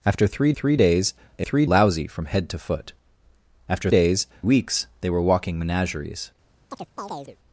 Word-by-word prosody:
After 100 +1 +3
three 140 +9 +1
three 145 +1 0
days 90 +1 +4 0.2
they - - -5
three 145 +2 +1
lousy 95 - +3
from 85 - -9
head 85 +1 -3
to - - -7
foot. - - -7 0.8
After - - -1
days 90 +3 +4 0.2
weeks 125 +4 +1
they 90 - -3
were 85 0 0
walking 90 -1 +1
menageries. 85 -2 -5
90 Hz, 145 wpm, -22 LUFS, 85-105 Hz, 0.8 s, days